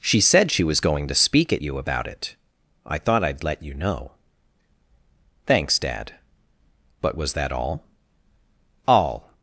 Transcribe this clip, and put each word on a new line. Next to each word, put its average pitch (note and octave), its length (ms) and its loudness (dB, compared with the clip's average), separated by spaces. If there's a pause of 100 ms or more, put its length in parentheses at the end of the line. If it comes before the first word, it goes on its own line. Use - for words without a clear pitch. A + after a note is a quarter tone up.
"She - 180 2
said F3 320 4
she - 120 0
was D#2 180 0
going D2 260 0
to C2+ 80 -4
speak - 380 2
at D#2 100 -2
you C#2+ 160 -6
about C2 300 -4
it. - 300 -14 (500)
I D2+ 100 -4
thought A2+ 260 0
I'd C#2 200 -4
let D#2 180 -4
you C#2+ 140 -12
know." D#2+ 380 -4 (1300)
"Thanks, F2+ 340 2
dad. A1+ 340 -6 (880)
But - 160 -2
was D2+ 180 -4
that C#2 180 -4
all?" C2 320 -6 (1000)
"All." F2 420 2 (140)